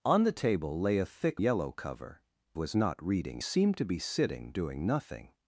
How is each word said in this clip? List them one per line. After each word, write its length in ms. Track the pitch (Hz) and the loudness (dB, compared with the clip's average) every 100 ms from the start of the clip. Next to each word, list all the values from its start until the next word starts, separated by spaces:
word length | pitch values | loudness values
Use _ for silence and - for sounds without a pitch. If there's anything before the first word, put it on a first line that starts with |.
On 200 | 123 190 | 4 4
the 80 | 220 | 4
table 480 | - 123 95 76 80 | 2 0 2 0 -2
lay 180 | 101 101 | 2 2
a 80 | |
thick 380 | 92 - 165 - | 0 -2 -2 2
yellow 360 | 110 110 71 | 0 2 -2
cover, 500 | - - 62 60 - _ _ _ 78 | -6 -10 -10 -12 -16 _ _ _ -6
was 180 | 80 | 0
not 260 | 107 107 - | 2 2 0
reading 380 | 82 98 67 60 | -2 -2 -2 -8
seemed 380 | - 185 202 - | -2 2 2 2
to 80 | |
be 140 | 98 87 | -2 -2
sitting 520 | - - 120 64 58 | -4 -2 -2 -2 -6
doing 340 | 92 78 67 | -4 -4 -2
nothing. 460 | 90 - - 58 58 _ | 0 0 -2 -14 -14 _